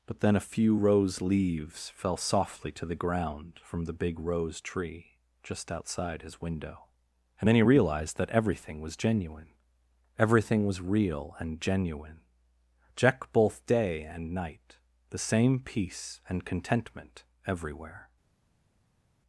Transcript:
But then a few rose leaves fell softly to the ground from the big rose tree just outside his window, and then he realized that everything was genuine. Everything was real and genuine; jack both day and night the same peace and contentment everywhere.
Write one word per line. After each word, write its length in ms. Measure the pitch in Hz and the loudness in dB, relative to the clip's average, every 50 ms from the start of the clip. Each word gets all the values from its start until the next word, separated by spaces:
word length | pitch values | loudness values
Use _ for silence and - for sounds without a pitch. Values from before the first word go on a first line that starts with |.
| _ | _
But 140 | - 92 - | -10 -4 2
then 160 | - 107 104 | 4 4 4
a 60 | 98 | 4
few 340 | - - - 113 110 110 107 | 2 -2 0 2 4 4 4
rose 480 | 104 101 104 104 101 98 95 90 - | 4 6 6 6 6 4 2 0 -2
leaves 680 | 92 92 98 98 95 90 82 78 76 80 - - - - | 0 2 2 4 2 2 0 -4 -6 -10 -12 -16 -16 -16
fell 280 | - - - 95 87 | -12 -6 -4 -4 -4
softly 540 | - - - - 101 90 - - - - 82 - | -2 -2 0 0 0 0 -2 -6 -10 -10 -10 -8
to 120 | - 82 | -8 -8
the 100 | 82 85 | -8 -6
ground 640 | 80 - 87 87 90 85 76 76 71 80 85 - - _ | -4 -2 -2 -2 -2 -2 -4 -6 -8 -14 -16 -18 -20 _
from 220 | - - 85 82 | -8 -6 -6 -4
the 80 | 82 82 | -6 -6
big 260 | 82 90 87 82 80 | -4 -4 -4 -4 -4
rose 420 | 78 85 87 85 82 80 78 - | -4 -4 -2 -2 -2 -4 -6 -10
tree 580 | - - - 92 90 82 82 82 - _ _ _ _ _ _ _ - | -14 -8 -8 -6 -6 -6 -10 -14 -20 _ _ _ _ _ _ _ -12
just 280 | - 95 - - - | -12 -10 -10 -8 -8
outside 500 | 90 82 - - - - 90 85 80 78 | -8 -8 -8 -8 -6 -6 -6 -6 -6 -8
his 200 | 80 82 80 - | -12 -14 -12 -8
window, 440 | - 85 82 76 82 80 78 - - _ _ _ _ _ _ _ _ _ _ _ | -6 -6 -6 -6 -8 -12 -14 -18 -20 _ _ _ _ _ _ _ _ _ _ _
and 100 | - | 4
then 80 | 110 117 | 6 6
he 80 | 117 | 8
realized 560 | 107 113 135 143 101 78 76 76 78 76 - | 8 8 8 6 6 4 0 -2 -4 -6 -4
that 140 | - 92 - | -4 -4 2
everything 500 | - 113 110 104 85 - - - 80 76 | 2 2 2 2 -2 -2 -6 -14 -12 -10
was 160 | 80 78 76 | -10 -10 -6
genuine. 520 | - - 113 113 107 87 78 78 78 80 - _ _ _ _ _ _ _ _ _ _ _ _ _ - | -2 0 2 2 2 -2 -4 -10 -14 -18 -20 _ _ _ _ _ _ _ _ _ _ _ _ _ 2
Everything 480 | 113 107 117 113 110 - 117 107 104 | 4 6 6 4 4 4 2 2 2
was 140 | 101 95 92 | 0 -2 -4
real 540 | 90 90 101 110 104 90 78 73 73 76 - - | -4 0 2 2 2 2 0 -4 -8 -10 -10 -8
and 220 | 85 82 80 80 | -8 -8 -6 -4
genuine; 600 | - 95 95 95 95 85 76 71 78 78 80 80 _ _ _ _ _ _ _ _ _ _ _ _ _ _ _ | -2 0 2 2 0 0 -4 -8 -12 -14 -18 -20 _ _ _ _ _ _ _ _ _ _ _ _ _ _ _
jack 360 | - - 123 - - - _ | 4 4 4 4 2 -16 _
both 320 | - 120 110 101 - - _ | 4 4 4 4 2 -6 _
day 360 | - 123 117 110 92 82 78 | 0 2 2 2 0 -2 -6
and 300 | 78 80 85 85 82 82 | -8 -10 -10 -10 -8 -6
night 460 | 90 92 90 80 - _ _ _ - _ _ _ _ _ _ _ | -6 -6 -6 -6 -10 _ _ _ -20 _ _ _ _ _ _ _
the 80 | - - | -8 -8
same 420 | - - 117 110 117 131 135 127 | -2 0 2 4 4 4 4 2
peace 600 | 131 - - 113 95 85 - - - - - - _ - | -2 -6 -4 -4 -4 -4 -6 -12 -14 -14 -16 -18 _ -4
and 160 | 92 87 - | -4 -4 -4
contentment 800 | - 90 87 - - 123 117 113 - _ 73 73 - _ - _ _ _ _ _ | -4 -6 -6 -2 0 -2 -2 -2 -6 _ -18 -18 -18 _ -20 _ _ _ _ _
everywhere. 640 | - 95 85 82 76 73 73 78 80 - - - _ _ _ _ _ _ _ _ _ _ _ _ _ _ _ _ _ _ _ _ _ _ _ _ | -6 -6 -4 -6 -10 -10 -12 -14 -16 -16 -20 -20 _ _ _ _ _ _ _ _ _ _ _ _ _ _ _ _ _ _ _ _ _ _ _ _